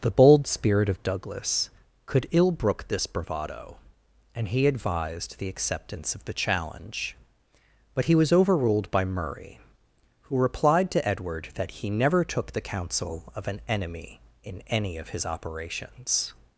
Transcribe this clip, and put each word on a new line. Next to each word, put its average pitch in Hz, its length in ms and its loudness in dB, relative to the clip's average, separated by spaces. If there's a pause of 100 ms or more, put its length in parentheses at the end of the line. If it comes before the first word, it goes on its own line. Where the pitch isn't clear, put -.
The 117 100 0
bold 139 380 8
spirit 101 420 2
of 92 140 -2
Douglas - 680 -4 (360)
could - 240 0
ill 180 220 4
brook 107 340 -2
this 98 180 -2
bravado, 78 760 -8 (540)
and 113 140 -4
he 127 180 0
advised 85 760 -2
the 95 100 -6
acceptance - 680 -6
of - 80 -12
the - 100 -8
challenge; 87 840 -6 (760)
but 131 100 0
he 165 100 6
was 160 160 6
overruled 147 640 4
by 95 100 4
Murray, 90 560 -6 (600)
who - 160 -4
replied 151 540 4
to 160 140 0
Edward 87 500 -4
that - 280 -6
he 104 60 -2
never 139 340 2
took - 300 -4
the 113 80 -2
counsel 90 760 -6
of 101 140 -6
an 98 180 -6
enemy 85 540 -6 (200)
in 95 280 -12
any 104 280 -2
of 80 120 -12
his 87 160 -6
operations. - 1080 -6 (240)